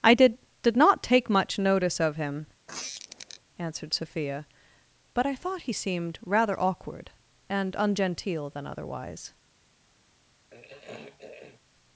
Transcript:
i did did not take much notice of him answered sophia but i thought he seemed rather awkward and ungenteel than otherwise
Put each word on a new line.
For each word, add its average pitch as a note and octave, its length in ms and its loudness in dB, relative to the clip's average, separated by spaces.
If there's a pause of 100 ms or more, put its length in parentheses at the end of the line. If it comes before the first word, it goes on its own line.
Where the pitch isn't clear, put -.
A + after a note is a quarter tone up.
i A#3 120 10
did B3 240 6 (240)
did A3+ 120 2
not D#4+ 280 6
take B3 260 4
much G3 300 2
notice F#3+ 400 2
of D#3 160 2
him D3+ 320 -6 (1120)
answered D#3 340 -6
sophia D3+ 540 -4 (680)
but B3+ 140 2
i C4+ 80 -2
thought F#4 260 -6
he A3 120 -6
seemed E3+ 520 -4
rather G3+ 340 0
awkward - 520 -4 (380)
and G3 260 -2
ungenteel F#3 760 -2
than C#3+ 140 -10
otherwise C#3 680 -10 (2500)